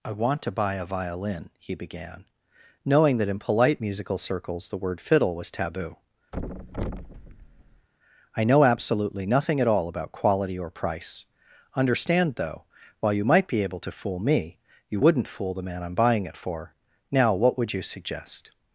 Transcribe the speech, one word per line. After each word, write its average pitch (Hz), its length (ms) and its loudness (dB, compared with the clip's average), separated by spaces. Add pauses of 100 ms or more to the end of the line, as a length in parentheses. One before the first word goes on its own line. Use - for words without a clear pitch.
"I 110 80 -8
want 117 320 -2
to 113 80 -2
buy 98 240 0
a 92 100 -4
violin," 90 720 -4
he - 160 -8
began, 85 480 -12 (640)
knowing 143 320 6
that 107 100 2
in 101 100 -2
polite 117 460 2
musical 101 380 -2
circles 87 500 -4
the 101 80 -6
word 92 240 -4
fiddle 120 340 2
was 87 160 -4
taboo. 90 460 -6 (2250)
"I 113 100 0
know 139 200 6
absolutely 104 640 2
nothing 139 340 2
at 120 80 2
all 90 220 2
about 80 220 -8
quality 98 460 0
or 87 120 -8
price. - 560 -4 (480)
Understand, 135 600 2
though, 78 280 -6 (380)
while 107 100 2
you 104 140 0
might 180 220 4
be 107 160 0
able 90 160 -6
to 87 120 -8
fool 92 260 -6
me, 98 400 0 (300)
you 101 140 -2
wouldn't 127 280 4
fool 92 280 -6
the 90 80 -6
man 90 180 -6
I'm 87 140 -6
buying 113 320 4
it - 100 -14
for. 85 380 -8 (340)
Now 123 240 4
what 113 240 2
would 117 160 -2
you 95 80 -2
suggest?" - 680 -6 (220)